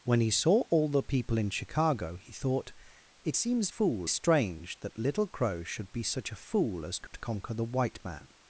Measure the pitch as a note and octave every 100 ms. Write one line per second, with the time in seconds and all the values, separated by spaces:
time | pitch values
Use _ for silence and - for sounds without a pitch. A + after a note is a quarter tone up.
0 | B2+ A#2+ A2+ - D#3 G#3+ - E3 D3+ C#3+
1 | - C3+ - A2+ G#2 - F#2+ - D#3+ A#2+
2 | E2 F2+ - - C3+ C3 - - - -
3 | - _ - - A#3 B3 G3+ - F3 G#2+
4 | E2+ - - D#3 G#2 D#2+ F2 - G#2+ -
5 | B2 G#3 G#3 - A2+ F2 E2+ - G2+ A#2+
6 | A2 C3+ - G#2+ - G#3+ C3 F2+ D#2 -
7 | - - - G#2+ - A2 A#2 B2+ B2 -
8 | F#2 D#2 - -